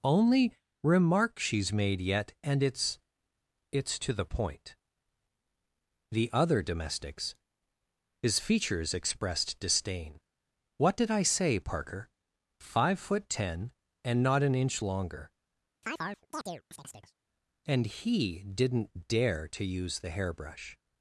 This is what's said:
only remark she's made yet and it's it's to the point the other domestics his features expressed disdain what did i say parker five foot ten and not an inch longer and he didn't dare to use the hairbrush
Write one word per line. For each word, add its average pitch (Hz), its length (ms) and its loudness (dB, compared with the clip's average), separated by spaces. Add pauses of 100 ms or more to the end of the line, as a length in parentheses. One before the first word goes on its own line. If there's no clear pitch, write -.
only 233 500 4 (280)
remark 180 560 4
she's 101 340 0
made 101 300 2
yet 95 400 0
and 139 220 0
it's - 360 -2 (720)
it's - 280 -4
to - 140 -2
the 92 120 -2
point - 500 -4 (1400)
the 113 220 2
other 135 300 4
domestics 78 720 -6 (880)
his 110 160 2
features 90 560 0
expressed - 640 -4
disdain 82 600 -2 (580)
what 170 200 4
did 226 140 2
i 214 100 2
say 156 380 2
parker 92 500 -6 (500)
five 160 400 0
foot 208 300 -4
ten 95 440 -4 (300)
and 123 200 2
not 135 180 4
an 139 140 4
inch 131 260 0
longer 95 520 -4 (2250)
and 127 220 2
he 107 560 -2
didn't 104 640 -2
dare 107 400 2
to - 180 -6
use 92 360 -4
the 90 100 -8
hairbrush 82 680 -6 (240)